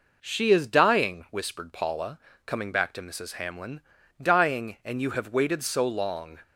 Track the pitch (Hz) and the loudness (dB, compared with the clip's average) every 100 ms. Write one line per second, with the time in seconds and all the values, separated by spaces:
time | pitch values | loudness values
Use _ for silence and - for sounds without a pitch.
0 | _ _ - - 226 185 127 147 190 226 | _ _ -10 -2 6 6 6 6 6 6
1 | 107 87 - 101 - - 85 - 80 80 | 2 -4 -8 -6 -6 -10 -14 -4 -2 -2
2 | 92 156 - _ - 120 101 95 90 - | -6 -8 -20 _ -6 -6 -2 0 -2 -4
3 | 90 - 90 - 87 87 101 147 _ _ | -12 -12 -12 -8 -8 -8 -12 -12 _ _
4 | _ _ 139 180 165 127 113 98 110 123 | _ _ 2 4 4 0 -6 -10 -8 -4
5 | 131 117 104 123 143 170 135 139 123 107 | -2 -4 0 2 2 0 -2 0 0 0
6 | 98 82 80 80 _ | -2 -4 -10 -16 _